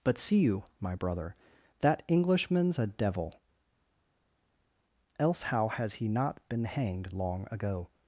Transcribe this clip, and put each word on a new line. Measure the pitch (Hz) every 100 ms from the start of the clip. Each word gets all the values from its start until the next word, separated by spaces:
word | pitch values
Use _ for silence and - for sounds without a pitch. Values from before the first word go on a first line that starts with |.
"But | - -
see | - 208
you, | 143 98 - _
my | 92
brother, | 90 90 87 82 - _ _ _ _
that | 143 - -
Englishman's | 170 175 185 - 180 175 165
a |
devil. | 110 - 104 92 82 - _ _ _ _ _ _ _ _ _ _ _ _ _ _ _ _ _ -
Else | 151 175
how | - 120 110
has | - 113
he | - 113
not | 110 143 - _
been | 117
hanged | 113 - 113 90 95
long | 95 92 92 95
ago? | 101 104 95 85 _